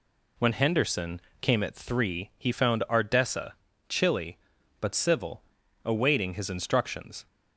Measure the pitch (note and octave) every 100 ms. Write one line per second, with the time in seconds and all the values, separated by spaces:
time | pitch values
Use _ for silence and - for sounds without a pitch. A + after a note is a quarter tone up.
0 | _ _ _ _ A#2+ A2 C#3+ F3 G#2+ -
1 | E2+ F2 _ _ - A2+ G2+ - - B2
2 | G#2+ F2+ G2+ _ B2+ - B2 A2 - A2+
3 | G#2+ B2 B2+ - - - _ _ _ -
4 | F#3 - E2 - _ _ _ _ G#2 -
5 | - D3 F2 G2 _ _ _ _ - A2
6 | C3+ C#3 F#2 F2+ F#2+ F2+ - B2+ - -
7 | - - - _ _